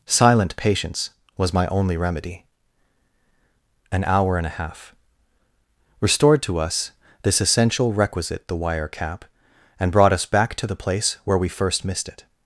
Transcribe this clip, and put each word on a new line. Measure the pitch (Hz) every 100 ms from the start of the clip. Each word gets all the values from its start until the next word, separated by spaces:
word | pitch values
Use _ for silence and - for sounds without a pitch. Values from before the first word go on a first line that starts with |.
Silent | - - 120 120 95 -
patience | 107 98 78 - - _ _ -
was | 92
my | 92 90
only | 95 95
remedy. | 82 87 80 87 87 _ _ _ _ _ _ _ _ _ _ _ _ _ _ _
An | 95
hour | 95 95 95 90
and | 82
a | -
half | 80 - - _ _ _ _ _ _ _ _ _ _ _
restored | 104 - 147 151
to | - 85
us | 80 - - _ _ _
this | 101 -
essential | 101 - 117 - 120
requisite | 104 101 90 82 85 -
the |
wire | 85 85 82 76
cap | - 78 87 - _ _ _ _ _
and | 92
brought | 98 98
us | 95
back | - 104 113
to | -
the | 110
place | 92 - 95 - -
where | - 95
we | 90
first | - 95 -
missed | 95 92 -
it. | - _ _